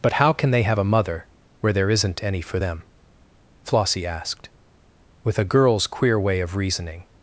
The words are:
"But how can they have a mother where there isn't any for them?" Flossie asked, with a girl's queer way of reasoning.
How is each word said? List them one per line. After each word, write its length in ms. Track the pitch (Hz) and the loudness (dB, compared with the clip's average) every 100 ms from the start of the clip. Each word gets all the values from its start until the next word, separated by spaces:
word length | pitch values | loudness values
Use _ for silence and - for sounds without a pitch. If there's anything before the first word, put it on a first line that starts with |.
"But 120 | 123 | 0
how 200 | - 147 | 2 2
can 180 | 156 139 | 2 0
they 120 | 123 | 2
have 160 | 113 107 | 2 2
a 80 | |
mother 420 | 101 110 92 82 - _ _ _ | 2 2 0 -6 -10 _ _ _
where 120 | 110 | 0
there 160 | 98 98 | 2 2
isn't 340 | 110 101 87 | 2 0 -2
any 180 | 104 95 | -4 -4
for 180 | - 95 | -4 -4
them?" 280 | 95 82 - _ _ _ _ _ _ _ | -4 -6 -14 _ _ _ _ _ _ _
Flossie 440 | - 117 95 95 87 | 0 0 2 -2 -4
asked, 440 | 82 - - - _ _ _ _ _ _ _ | -8 -8 -12 -14 _ _ _ _ _ _ _
with 140 | 110 107 | -2 0
a 60 | |
girl's 440 | 98 135 131 107 - | 2 4 4 2 -2
queer 320 | - 127 110 | 0 2 2
way 200 | 98 92 | 2 0
of 160 | 87 98 | -2 -2
reasoning. 480 | 98 90 85 82 - _ | -4 -4 -8 -12 -20 _